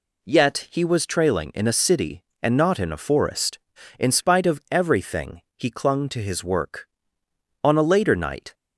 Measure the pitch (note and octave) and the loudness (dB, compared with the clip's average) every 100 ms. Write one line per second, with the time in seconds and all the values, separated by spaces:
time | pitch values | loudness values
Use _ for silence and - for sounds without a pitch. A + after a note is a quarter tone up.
0 | _ _ - D#3 C#3+ - - - E3+ E3+ | _ _ 0 4 4 0 -8 -4 0 0
1 | - - D#3 F#2+ D2+ - A2 A2+ - E3 | 0 2 2 2 -4 -2 -2 0 0 0
2 | D#2 C#2+ _ _ A#2 B2+ E3+ F3 F2 D#2 | 0 -8 _ _ 0 2 2 0 -4 -6
3 | - D3 F2+ - - - _ _ - - | 0 0 0 -2 -6 -8 _ _ -20 -4
4 | B2+ - - F#3 F3+ C#3+ _ E3+ E3+ A2 | -2 0 2 2 2 -2 _ -2 2 0
5 | - E2+ C#2 - _ _ B2 - C#3+ C#3 | 0 -8 -8 -14 _ _ -8 -2 -2 -2
6 | C#3+ A#2+ G2+ F2 F2 F#2 C#2+ - - _ | -4 -6 -6 -6 -2 -2 -2 -10 -20 _
7 | _ _ _ _ _ _ C#3 D#3 D#3 G3 | _ _ _ _ _ _ 2 2 4 2
8 | G3 F#2 D2+ C2+ - _ _ | 4 0 -2 -8 -14 _ _